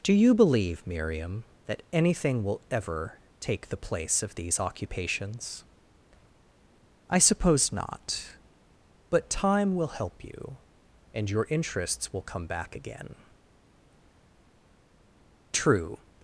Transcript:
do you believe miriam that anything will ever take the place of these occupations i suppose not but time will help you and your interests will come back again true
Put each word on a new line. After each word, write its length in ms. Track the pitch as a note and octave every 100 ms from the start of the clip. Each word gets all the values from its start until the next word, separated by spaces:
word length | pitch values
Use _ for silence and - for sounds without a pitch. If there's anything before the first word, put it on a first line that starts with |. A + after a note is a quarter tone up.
do 100 | -
you 200 | G3+ A#3
believe 540 | A3+ G3 A#2+ F2+ E2 -
miriam 560 | E2+ D#2+ D#2+ E2+ G#2 - - -
that 160 | A2 -
anything 500 | E3 E3+ E3+ D3+ B2+
will 180 | G2+ G2+ -
ever 480 | A#2+ G2 D#2+ E2 - _ _
take 300 | - G#2 -
the 80 | -
place 460 | - F2+ E2 -
of 100 | G#2+
these 260 | - E2+ -
occupations 1040 | F#2 - - - F2 - G2+ A#2 - - - _ _ _ _ - _ _ _ _ _ _ _ _ -
i 120 | F3+
suppose 520 | - G#3 F3+ C#3+ -
not 640 | G2+ - - - - - - - _ _ _ _ _ _
but 180 | - -
time 460 | - G3 G3+ G3+
will 240 | F#3 D#3+ -
help 240 | F2 -
you 340 | - - - C3+ - _ _ _ -
and 160 | A#2 G#2
your 160 | G#2 A2
interests 600 | D#3 D#3+ G2+ F2 - -
will 120 | F#2+
come 240 | - F#2 E2
back 280 | E2+ E2+
again 420 | - - - - - - - _ _ _ _ _ _ _ _ _ _ _ _ _ _ _ _ _ _ _ _ _
true 460 | - D3+ G#2 E2 - - _